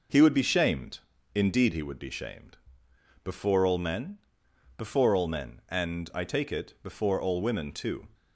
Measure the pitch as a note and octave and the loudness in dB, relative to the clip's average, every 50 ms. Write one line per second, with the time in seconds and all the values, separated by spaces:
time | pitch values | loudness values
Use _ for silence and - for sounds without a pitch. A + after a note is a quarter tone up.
0 | _ _ - C#3 D#3 D#3 C3 C#3 B2+ - - F3+ E3 A#2+ D#2+ C2+ B1 - - - | _ _ 6 6 8 8 6 4 0 2 2 2 4 2 2 -2 -6 -12 -16 -20
1 | _ _ _ _ _ _ _ G#2 G2+ G2 F2+ B2 B2+ A2 E2 D#2+ D2 C#2+ C#2 B1+ | _ _ _ _ _ _ _ 0 2 2 4 4 4 4 2 -2 -6 -6 -8 -10
2 | C#2 C2 - - - G#1+ G1+ - - - - _ _ - - - _ _ _ _ | -10 -10 -10 -8 -10 -10 -10 -14 -20 -20 -20 _ _ -20 -20 -20 _ _ _ _
3 | _ _ _ _ _ F#2+ F2+ - - G#2 G2 F#2+ F#2+ F#2 F2+ F2+ F2 E2 E2+ G2+ | _ _ _ _ _ -10 -8 -2 0 2 4 4 4 4 2 0 0 -2 -2 -4
4 | C#3 F#3 G#3 - _ _ _ _ _ _ _ _ _ - - - A2+ - - C#3+ | -6 -10 -12 -16 _ _ _ _ _ _ _ _ _ -20 -14 -12 -12 -2 0 2
5 | B2+ A2+ G2+ F#2 F2 E2 D#2+ D2 C2+ A#1 A#1 - _ _ F2+ F#2 F2 E2+ E2+ E2+ | 4 4 4 2 2 0 -2 -4 -6 -8 -14 -20 _ _ -4 -4 -4 -2 -4 -6
6 | E2+ E2+ - F2+ F2+ - - C#3 D3 - - D#2 D#2 - - _ - F#2+ - - | -8 -6 -6 -8 -6 -4 -4 -4 -4 -4 -6 -6 -6 -8 -16 _ -14 -14 -6 -2
7 | G#2+ G2+ F#2+ F2 - F#2 F2+ F2+ F#2+ A#2 A#2 F#2+ D2+ C#2+ - - - A#2 D#2+ A1 | 0 0 0 0 0 -2 -2 0 -2 -2 -2 -2 -4 -6 -10 -8 -6 -6 -6 -6
8 | A1+ - - _ _ _ _ | -10 -16 -20 _ _ _ _